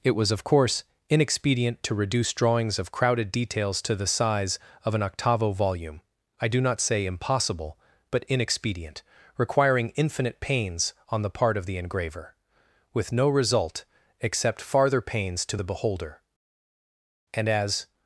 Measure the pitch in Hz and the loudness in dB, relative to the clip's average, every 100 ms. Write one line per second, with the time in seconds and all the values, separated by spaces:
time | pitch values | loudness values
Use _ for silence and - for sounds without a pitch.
0 | - 92 104 107 - 143 123 - - _ | 2 2 2 0 4 4 4 0 -8 _
1 | _ 151 147 - 143 123 120 117 - 104 | _ 2 2 2 2 2 0 -2 -4 0
2 | 101 120 117 - 117 117 113 101 92 - | 2 2 0 2 2 4 0 -2 -4 0
3 | 123 120 101 120 120 110 101 95 - 101 | 2 2 0 -4 -2 -2 -2 -2 -2 -2
4 | 98 - 113 104 95 - - - 113 107 | 0 0 2 2 -2 -6 -10 -6 -2 -2
5 | 101 - 123 117 110 98 98 92 80 78 | -2 -2 0 2 0 0 0 0 -8 -12
6 | _ _ _ _ 117 127 131 117 - 107 | _ _ _ _ -2 0 0 0 0 0
7 | 95 90 - 135 - 85 78 - _ _ | -2 -4 -2 -2 -2 -4 -8 -12 _ _
8 | _ 123 - 131 113 - 113 90 78 - | _ -4 0 -2 0 -2 -4 -6 -10 -16
9 | _ - - - 120 - 139 127 117 - | _ -20 -16 -4 2 4 4 4 0 -2
10 | 151 - 123 - - 131 98 85 - - | -2 0 -4 -4 -2 -2 -2 -2 -4 -6
11 | - 113 104 - 117 104 90 92 87 95 | -6 -2 -2 2 2 2 -4 -6 -4 -4
12 | 82 82 78 _ _ _ _ _ _ 117 | -4 -8 -16 _ _ _ _ _ _ -4
13 | 98 117 143 139 117 117 82 - - _ | -2 2 4 4 4 2 0 -6 -16 _
14 | _ _ 110 - 120 - - 139 135 131 | _ _ -4 0 -2 -2 0 2 4 2
15 | - 113 95 90 - 104 87 92 113 95 | -2 -4 -4 -4 -4 -4 -4 -2 -2 -2
16 | 78 - _ _ _ _ _ _ _ _ | -8 -12 _ _ _ _ _ _ _ _
17 | _ _ _ - 110 107 104 - - _ | _ _ _ -2 0 0 0 -4 -8 _